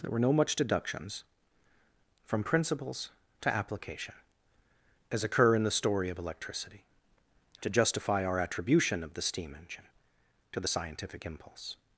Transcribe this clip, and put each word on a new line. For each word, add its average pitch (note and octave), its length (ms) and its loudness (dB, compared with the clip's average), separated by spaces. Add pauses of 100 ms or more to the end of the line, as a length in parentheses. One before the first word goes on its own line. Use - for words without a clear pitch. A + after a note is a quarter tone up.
There - 100 -6
were A#2 160 4
no C3+ 60 6
much D3+ 220 4
deductions G#2 680 -2 (1000)
from G#2+ 180 -2
principles C#3+ 680 -2 (300)
to B2+ 120 0
application G2+ 640 -6 (960)
as A2 120 -2
occur A2+ 320 6
in A2 80 2
the G#2+ 80 2
story G2 380 0
of F2 80 -6
electricity F2+ 680 -10 (760)
to - 80 -4
justify G2+ 560 4
our F#2 140 0
attribution F2+ 640 2
of D#2 100 -12
the - 80 -8
steam D#2+ 340 -6
engine - 320 -16 (680)
to - 60 -4
the F#2 100 -2
scientific E2+ 580 -6
impulse. - 540 -12 (180)